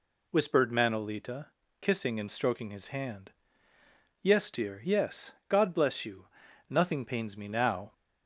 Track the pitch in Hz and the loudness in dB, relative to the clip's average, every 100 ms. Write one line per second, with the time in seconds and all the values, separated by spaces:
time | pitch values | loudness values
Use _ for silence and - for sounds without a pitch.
0 | _ _ _ 165 147 139 120 117 117 110 | _ _ _ 0 4 4 4 4 2 2
1 | 107 107 - 127 151 _ _ _ - 190 | -4 -6 -8 -12 -12 _ _ _ 0 0
2 | 127 110 104 - 131 117 110 101 - 139 | 0 -2 -6 0 0 0 -8 -10 -8 -6
3 | 135 101 95 _ _ _ _ _ _ _ | -8 -10 -16 _ _ _ _ _ _ _
4 | _ _ 185 202 - - 101 98 143 208 | _ _ 4 4 2 -4 -4 -4 0 0
5 | 127 - - - _ 196 208 165 139 - | 0 -4 -12 -16 _ 2 2 2 2 0
6 | 113 95 - - - - _ 143 180 147 | -10 -12 -20 -20 -20 -20 _ 0 2 -2
7 | 117 120 110 101 104 110 123 92 104 _ | -4 -4 -4 -8 -6 0 2 0 -8 _
8 | _ _ | _ _